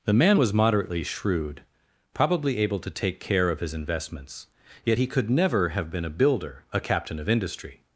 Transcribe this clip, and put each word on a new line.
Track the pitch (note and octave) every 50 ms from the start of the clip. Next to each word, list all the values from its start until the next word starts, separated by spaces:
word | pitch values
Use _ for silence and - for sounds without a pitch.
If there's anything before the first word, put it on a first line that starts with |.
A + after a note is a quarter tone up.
| _
The | - G#2
man | A2+ D3+ G3 G#3
was | F3+ C3 G#2
moderately | G2 G#2 A2 A2+ G#2+ G#2 F#2 F2 F2+ E2+
shrewd, | D2+ - - - - G#2 F2+ E2 D2+ D2 D2+ - - _ _ _ _ _ _ _ _ _
probably | _ - C#3 D#3 F3+ D#3+ C#3+ C#3+ B2 G#2+
able | G#2+ G2 G#2 F#2
to | - F#2+
take | E2 - - F#2+ F2 -
care | - - G2+ F#2 F2+ F2+
of | E2 D#2
his | E2+ D#2 D#2
investments, | D#2+ D2+ D2+ E2 D#2 - - D2+ D2 C#2 - - - - _ _ _ _ - - - _
yet | A2+ A2+
he | A2+ C3
could | C3 - C3+ A2+ G#2+
never | B2+ D3+ F#3 F3+ C3 G2+ F2+ E2
have | D#2 G2+ E2 D#2+
been | F2 F2 E2+
a | E2 D2+
builder, | E2+ B2+ D3 C3+ G2+ - C#2+ C2 - _ _
a | - D#2
captain | - - G2+ F2 - - E2 D#2
of | D2+
industry. | F#2 A2+ A2+ F#2+ - - - - D2 C2+ _ _ _ _